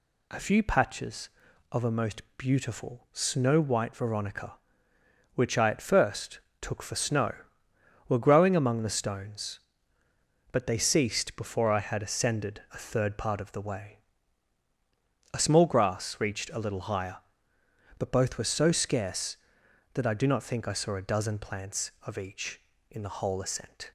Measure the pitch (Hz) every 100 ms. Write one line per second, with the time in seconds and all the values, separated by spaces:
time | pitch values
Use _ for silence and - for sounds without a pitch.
0 | _ _ _ - - 208 208 - 127 -
1 | 120 - - _ _ _ _ 123 117 113
2 | 113 - - - 131 131 - 104 - 123
3 | _ - - 135 127 156 143 117 117 -
4 | 120 107 101 - 104 - _ _ _ _
5 | _ _ _ - 123 - 110 - - 196
6 | 110 - - - _ _ - 127 - -
7 | - 147 113 - - _ _ _ _ _
8 | - 127 131 147 185 180 127 113 110 -
9 | 107 98 104 104 - - _ _ _ _
10 | _ _ _ _ _ 127 - 113 - 165
11 | 120 - - - 113 - 113 104 - 107
12 | 104 - 120 110 101 104 - - - 117
13 | 104 104 110 104 98 107 101 98 104 -
14 | _ _ _ _ _ _ _ _ _ _
15 | _ _ _ - - 156 170 123 101 92
16 | - - 110 101 - 139 104 98 98 98
17 | 92 - _ _ _ _ _ _ _ -
18 | 123 127 127 - 113 - 160 160 - 135
19 | 95 - - - _ _ _ _ _ -
20 | 117 107 139 123 - 120 107 101 - 98
21 | 95 95 107 104 - 98 98 - - _
22 | - 104 95 - - - _ _ _ 113
23 | 101 - 101 95 92 - - _ -